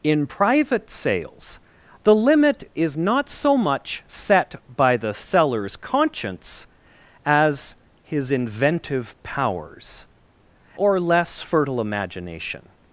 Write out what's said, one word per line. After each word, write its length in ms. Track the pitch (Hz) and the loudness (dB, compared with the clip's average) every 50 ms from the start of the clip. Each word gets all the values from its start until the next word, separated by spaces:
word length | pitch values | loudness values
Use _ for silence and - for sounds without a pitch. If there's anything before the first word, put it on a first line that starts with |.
| - | 2
In 240 | 151 151 151 143 | 2 0 0 0
private 640 | 139 - - 202 208 262 302 294 - 269 214 - - | -4 -2 0 2 2 4 2 2 0 -2 -4 -4 -8
sales 680 | - - - 135 101 90 76 - - - - - - - _ _ _ _ _ - - - _ | -12 -4 -2 0 0 0 -4 -8 -16 -18 -16 -16 -16 -16 _ _ _ _ _ -20 -20 0 _
the 100 | 214 214 | 4 4
limit 560 | 214 220 269 311 302 294 294 - - - - _ | 6 6 4 4 6 4 4 2 -2 -10 -12 _
is 220 | - 165 156 139 | -2 -2 -2 -2
not 320 | 156 165 196 233 277 277 - | -2 0 0 0 0 -2 -4
so 280 | - - - 294 277 | -8 -2 2 2 2
much 460 | 262 208 147 139 - - - - - _ | 4 2 0 0 -2 -4 -10 -12 -12 _
set 480 | - - - - - 202 185 - _ - - _ - 120 | -14 -14 -12 2 4 4 4 4 _ -10 -18 _ -12 0
by 220 | - 135 127 123 | 2 4 4 4
the 160 | 117 113 107 | 2 0 -4
seller's 640 | 104 - - - - 180 160 143 123 110 101 98 - | -6 -6 -6 2 4 4 4 4 0 -2 -4 -6 -8
conscience 880 | - - - - 277 311 311 - - - 104 92 85 - - - - - _ _ _ _ _ _ _ - _ _ _ _ | -12 -6 -2 0 0 0 0 -2 -6 -8 -8 -8 -10 -12 -16 -16 -16 -18 _ _ _ _ _ _ _ -20 _ _ _ _
as 480 | 147 147 147 156 151 143 139 - - - _ _ _ _ _ | 2 4 4 4 2 0 -2 -8 -14 -16 _ _ _ _ _
his 300 | _ - 156 147 135 123 | _ -6 -4 -4 -2 0
inventive 880 | 139 127 123 113 104 107 135 147 170 165 - - 143 131 117 - - _ | -2 -2 -2 -4 -2 0 0 2 2 0 -4 -4 -6 -6 -6 -8 -16 _
powers, 840 | - - - 139 131 113 92 85 76 76 - - - - - - - _ _ _ _ _ _ _ _ _ _ _ _ _ - | -16 -8 -4 -2 -2 -2 -2 -4 -8 -12 -18 -18 -16 -16 -14 -16 -16 _ _ _ _ _ _ _ _ _ _ _ _ _ -6
or 240 | - 208 202 196 185 | 0 2 2 2 2
less 420 | 175 170 170 175 170 - - - | 2 2 2 2 2 -2 -8 -14
fertile 380 | - - - 156 147 139 131 120 | -6 0 0 0 0 0 -2 -4
imagination. 920 | 110 104 104 104 98 87 - 92 90 87 82 80 - - - 67 - - _ _ _ _ | -4 -2 -4 -4 -6 -6 -8 -10 -10 -10 -10 -10 -10 -10 -12 -12 -16 -20 _ _ _ _